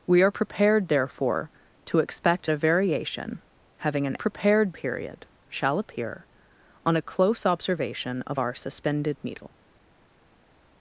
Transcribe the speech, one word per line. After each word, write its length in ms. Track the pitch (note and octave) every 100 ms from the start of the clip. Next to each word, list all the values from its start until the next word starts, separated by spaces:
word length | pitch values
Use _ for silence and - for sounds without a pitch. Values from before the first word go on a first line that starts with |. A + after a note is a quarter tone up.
| -
We 160 | F3+
are 80 | F#3+
prepared, 560 | - G#3 - G#3 G#3+ F3+
therefore, 640 | D3 C3 - C3 D#2+ - _ _ _
to 140 | - E3
expect 480 | D3+ - F3 F3 -
a 60 | D3+
variation 840 | D#3 E3+ G3 C#3+ - - - - _ _ _ _
having 280 | D#3 C#3+ C#3
an 80 | -
prepared 560 | G#3 - G3+ G#3+ G#3
period, 580 | - C3 F#2+ - - - _ _
shall 320 | - C#3 D#3+
appear, 480 | - - A2+ - - _ _ _ _ _
on 120 | - E3
a 60 |
close 440 | - - F#3+ A#3 F#3+
observation 800 | F3 - E3+ A#2+ - B2+ B2+
of 160 | - C#3+
our 160 | B2
suspended 640 | A#2+ - - D3+ D3 D3 C#3+
needle. 300 | - - - _ _ _ _ _ _ _ _ _ _ _ _ _